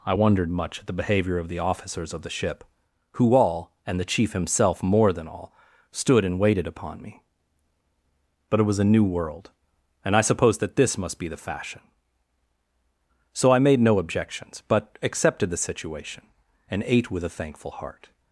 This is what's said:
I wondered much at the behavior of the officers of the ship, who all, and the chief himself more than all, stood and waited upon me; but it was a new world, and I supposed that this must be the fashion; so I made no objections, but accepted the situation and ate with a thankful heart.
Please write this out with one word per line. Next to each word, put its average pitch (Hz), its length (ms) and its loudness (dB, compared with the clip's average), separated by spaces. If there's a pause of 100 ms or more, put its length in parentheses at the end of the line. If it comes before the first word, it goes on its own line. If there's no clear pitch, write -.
I 98 80 0
wondered 92 380 4
much 85 300 -6
at - 80 -14
the 98 60 -8
behavior 90 440 -2
of 82 100 -6
the 87 120 -8
officers 87 540 -6
of 82 80 -10
the 85 80 -12
ship, - 340 -8 (500)
who 120 200 4
all, 85 400 2 (120)
and 90 140 -4
the 90 60 -2
chief - 280 -2
himself 92 480 0
more 101 300 4
than 80 160 -10
all, - 260 -16 (380)
stood 117 320 2
and 90 160 -4
waited 98 280 2
upon 80 360 -14
me; - 200 -20 (1300)
but 107 100 2
it 107 80 4
was 101 100 0
a 101 60 2
new 107 200 6
world, 85 460 -4 (540)
and 98 120 0
I 107 40 6
supposed 113 400 2
that 98 160 -6
this 131 200 2
must 90 220 -10
be 90 80 -8
the 80 100 -10
fashion; - 460 -12 (1500)
so 131 160 2
I 127 80 6
made 135 220 6
no 110 180 6
objections, - 680 -8
but - 340 0
accepted - 480 0
the 85 60 -6
situation - 640 -10 (480)
and 98 160 -4
ate 123 240 2
with 87 140 -4
a 82 60 -6
thankful - 420 -12
heart. - 380 -14 (220)